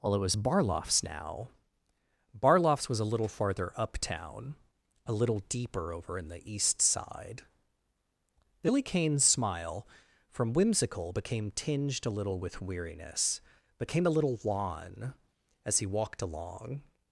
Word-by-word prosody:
Well, 100 Hz, -1 st, +1 dB
it -, -, +1 dB
was 95 Hz, 0 st, +2 dB
Barloff's 105 Hz, -1 st, +2 dB
now! -, -, -9 dB, 0.9 s
Barloff's 150 Hz, -, +5 dB
was 120 Hz, -4 st, -1 dB
a 105 Hz, -1 st, -1 dB
little 110 Hz, -1 st, 0 dB
farther 100 Hz, -1 st, -3 dB
uptown, 140 Hz, +6 st, -6 dB, 0.5 s
a 120 Hz, -, -5 dB
little 115 Hz, -1 st, +1 dB
deeper 100 Hz, -5 st, -5 dB
over 85 Hz, +2 st, -8 dB
in 80 Hz, -4 st, -10 dB
the 85 Hz, 0 st, -13 dB
East 105 Hz, -1 st, +3 dB
Side. -, -, +2 dB, 1.2 s
Billy 275 Hz, +4 st, +3 dB
Kane's 155 Hz, -, +3 dB
smile, 85 Hz, -, +3 dB, 0.4 s
from 115 Hz, -1 st, -2 dB
whimsical, 185 Hz, -, +2 dB
became 110 Hz, +3 st, -5 dB
tinged 140 Hz, +3 st, -2 dB
a 120 Hz, -, -1 dB
little 100 Hz, -2 st, -4 dB
with 90 Hz, +2 st, -9 dB
weariness, 90 Hz, -3 st, -2 dB, 0.4 s
became 170 Hz, +3 st, 0 dB
a 170 Hz, -, +5 dB
little 145 Hz, -8 st, +1 dB
wan, 100 Hz, -, -5 dB, 0.5 s
as -, -, +5 dB
he 105 Hz, -, -5 dB
walked 105 Hz, +2 st, -4 dB
along. 90 Hz, -, -9 dB
105 Hz, 135 wpm, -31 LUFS, 95-135 Hz, 1.2 s, Barloff's